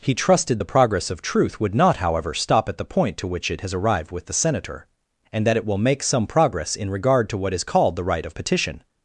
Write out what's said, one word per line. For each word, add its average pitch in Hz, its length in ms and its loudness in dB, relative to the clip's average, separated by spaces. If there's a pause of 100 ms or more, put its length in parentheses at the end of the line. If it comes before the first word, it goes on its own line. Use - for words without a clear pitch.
He 131 120 0
trusted 165 440 2
the 87 80 -4
progress 110 460 2
of 87 100 -4
truth - 380 0
would 104 160 0
not, 165 220 4
however, 82 360 -2
stop - 360 0
at 95 80 -8
the 98 80 -6
point 135 320 -2
to 98 100 -6
which 90 240 -4
it 80 100 -4
has 95 140 -6
arrived 92 380 0
with 87 140 -8
the - 60 -10
Senator, 92 540 -4 (460)
and 110 120 0
that 113 120 4
it 104 80 0
will 101 140 0
make 131 260 2
some 117 220 0
progress 110 500 0
in 98 120 -4
regard 107 420 2
to 107 60 -6
what 95 160 -2
is 90 120 -4
called 113 320 2
the 90 100 -4
right 82 180 -2
of 85 120 -10
petition. - 500 -4 (200)